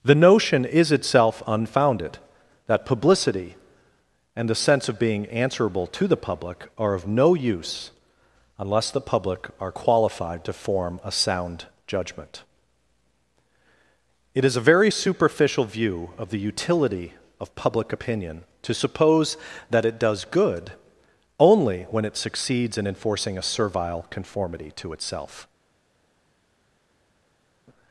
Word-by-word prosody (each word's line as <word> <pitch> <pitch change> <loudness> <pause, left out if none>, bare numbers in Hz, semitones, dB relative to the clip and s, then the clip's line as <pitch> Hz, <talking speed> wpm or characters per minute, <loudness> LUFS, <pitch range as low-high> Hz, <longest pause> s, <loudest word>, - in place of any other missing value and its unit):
The 140 +4 +7
notion 170 - +7
is 160 +4 +3
itself 115 -5 +3
unfounded 110 +1 0 0.5
that - - 0
publicity, 95 - +2 0.8
and 115 0 -3
the 110 - 0
sense 140 +2 +3
of 125 -5 -4
being 105 -2 -1
answerable 115 -5 -2
to - - -2
the - - +3
public, 90 +1 -9
are 105 -3 0
of 95 -2 -6
no 125 - +5
use 115 - -4 0.7
unless 105 +2 -1
the - - -3
public 95 -1 -4
are 95 -1 -8
qualified 95 -7 0
to - - -6
form 90 -2 -5
a - - -10
sound 90 -2 -1 0.2
judgment. - - -8 1.9
It 135 - +1
is 135 -2 +4
a 125 +4 +5
very 195 +6 +7
superficial 160 -9 +2
view 100 -7 -5
of - - -11
the 110 -3 -4
utility 105 - -2 0.3
of - - -13
public - - -2
opinion 90 -7 -7 0.2
to - - -3
suppose 155 0 +2 0.3
that 115 -1 +2
it 115 0 -1
does 105 -5 0
good - - -1 0.7
only 90 0 +5
when 110 -1 -1
it 105 - -10
succeeds 120 -4 -2
in 105 - -3
enforcing 100 0 -4
a 95 - -9
servile 85 -6 -3
conformity 90 -5 -9
to - - -11
itself. - - -9
110 Hz, 125 wpm, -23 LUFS, 95-130 Hz, 1.9 s, The